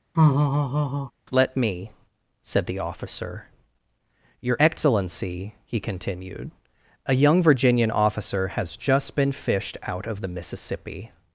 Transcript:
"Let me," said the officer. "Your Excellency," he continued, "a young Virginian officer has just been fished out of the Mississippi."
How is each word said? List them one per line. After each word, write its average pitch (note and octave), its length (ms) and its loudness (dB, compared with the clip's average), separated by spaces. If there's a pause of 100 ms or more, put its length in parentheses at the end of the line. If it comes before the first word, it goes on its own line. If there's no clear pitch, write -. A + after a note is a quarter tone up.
(1300)
"Let C3 280 2
me," G2+ 340 -2 (500)
said - 220 0
the F#2+ 140 -4
officer. F2+ 720 -8 (920)
"Your B2 200 -2
Excellency," F#2+ 960 0 (100)
he A#2+ 140 -4
continued, F#2+ 720 -8 (560)
"a C3+ 80 2
young D3 260 6
Virginian B2 480 4
officer G#2 600 0
has - 280 -6
just - 380 0
been C#3 160 2
fished - 500 -4
out F#2+ 240 -6
of G#2 160 -6
the F#2+ 60 -4
Mississippi." F2 840 -4 (200)